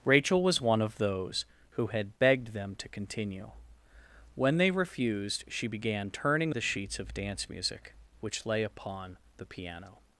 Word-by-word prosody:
Rachel 140 +7 +7
was 180 -3 +5
one 115 -3 +4
of 110 0 -2
those 95 -3 -1 0.3
who 120 - 0
had 110 -1 -4
begged 130 -4 +5
them 100 -1 -6
to - - -8
continue. 100 0 -7 0.8
When 135 +4 +3
they 185 +2 +7
refused 125 - -1
she 120 - -3
began 110 -2 -3
turning 150 +8 +1
the 135 -6 -2
sheets 100 -2 -1
of 95 - -9
dance 100 0 -5
music - - -4 0.3
which - - -5
lay 110 0 +1
upon 95 -3 -9 0.2
the - - -13
piano. 85 -2 -13
110 Hz, 160 wpm, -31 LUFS, 100-130 Hz, 0.8 s, Rachel